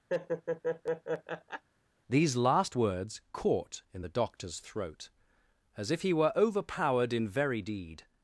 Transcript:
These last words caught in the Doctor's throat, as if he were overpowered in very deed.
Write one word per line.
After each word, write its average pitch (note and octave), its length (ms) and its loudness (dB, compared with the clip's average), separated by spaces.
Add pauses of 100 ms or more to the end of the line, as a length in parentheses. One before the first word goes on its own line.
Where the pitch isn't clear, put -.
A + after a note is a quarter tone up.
(2000)
These C#3 300 4
last C3 400 2
words G#2 460 0 (100)
caught - 520 -2 (120)
in F2+ 80 -8
the F2+ 80 -8
Doctor's G2 500 -4
throat, - 500 -8 (680)
as A2 140 -4
if E3 100 -2
he F#3+ 120 2
were D#3 200 4
overpowered D#3+ 800 2
in A2+ 160 0
very B2+ 320 0
deed. F2 440 -8 (200)